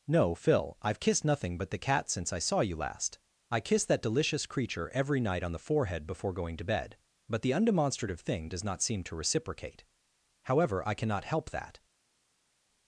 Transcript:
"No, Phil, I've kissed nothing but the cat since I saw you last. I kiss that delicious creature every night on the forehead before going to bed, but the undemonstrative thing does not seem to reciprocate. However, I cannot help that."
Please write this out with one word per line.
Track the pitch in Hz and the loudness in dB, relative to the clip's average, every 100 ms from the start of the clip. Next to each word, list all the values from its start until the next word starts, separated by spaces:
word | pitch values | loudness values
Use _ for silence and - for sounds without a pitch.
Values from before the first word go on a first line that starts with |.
| - | 4
"No, | 160 92 | 4 4
Phil, | 85 - 120 78 - | 4 4 4 2 -4
I've | 107 110 | -2 2
kissed | - 214 | 2 2
nothing | 151 147 90 87 | 2 0 0 -4
but | 95 | -4
the | 101 | -4
cat | - 139 - | 0 0 0
since | - 85 | -4 -2
I | 90 | -2
saw | - 196 | 0 0
you | 110 | 0
last. | 80 71 - - - _ _ _ | 0 -4 -4 -8 -8 _ _ _
I | 117 | -2
kiss | - 214 | 2 0
that | - 151 | 4 2
delicious | 113 117 - 151 - | 2 2 2 -2 -2
creature | - 120 - 82 | -2 -2 -4 -2
every | 131 135 139 | -2 0 2
night | 110 90 | 2 0
on | 87 | -2
the | 82 | -6
forehead | - 151 110 85 78 | 0 0 0 -2 -6
before | 92 101 | -4 -4
going | 90 85 82 | -4 -6 -4
to | |
bed, | 87 101 - - _ _ - | -2 -2 -2 -14 _ _ -6
but | 113 | -2
the | 127 | 0
undemonstrative | 143 226 185 143 - 98 87 | 4 4 4 2 0 -4 -4
thing | - 101 80 | -4 -4 -4
does | 90 | -4
not | 101 90 | -4 -2
seem | - 107 | -2 -2
to | 85 | -4
reciprocate. | 82 76 160 - - - - - _ _ _ _ _ | -4 0 -2 -2 -8 -10 -14 -20 _ _ _ _ _
However, | - 135 170 95 104 | 0 2 4 0 0
I | |
cannot | 104 110 101 | -2 0 -2
help | - 160 - | -2 -4 -2
that." | - - - _ _ _ _ _ _ _ _ _ _ | -8 -8 -18 _ _ _ _ _ _ _ _ _ _